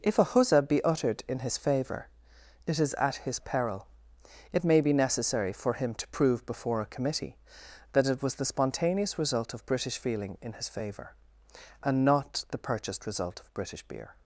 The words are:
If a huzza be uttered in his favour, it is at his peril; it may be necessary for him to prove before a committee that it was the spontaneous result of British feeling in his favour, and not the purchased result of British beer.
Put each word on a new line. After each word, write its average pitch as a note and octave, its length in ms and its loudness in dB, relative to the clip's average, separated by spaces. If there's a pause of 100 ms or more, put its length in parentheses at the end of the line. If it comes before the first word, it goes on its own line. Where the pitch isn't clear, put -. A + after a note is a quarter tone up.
If G#3 140 2
a G3 80 8
huzza D#3 420 6
be D3 160 2
uttered D3+ 440 0
in C3 120 -4
his B2 200 -4
favour, - 480 -2 (580)
it D#3 140 -2
is D3 160 2
at C#3 220 0
his - 200 -6
peril; A#2 480 -2 (640)
it E3+ 120 0
may D#3+ 180 6
be D3 120 4
necessary B2 600 2
for - 200 -2
him A#2+ 200 -2
to - 140 -8
prove B2+ 400 2
before A#2 340 -4
a G#2 60 -6
committee - 500 -6 (560)
that C3+ 140 4
it C3 160 0
was C3+ 180 -4
the C3+ 100 -2
spontaneous F3 680 0
result B2+ 340 -2
of A#2 140 -12
British B2+ 320 -2
feeling G2+ 420 -6
in A2+ 120 -10
his - 160 -10
favour, - 460 -10 (680)
and C3+ 200 2
not C#3 460 2
the C3 80 -4
purchased - 480 -6
result F#2 360 -6
of - 120 -20
British - 300 -8
beer. - 320 -14 (100)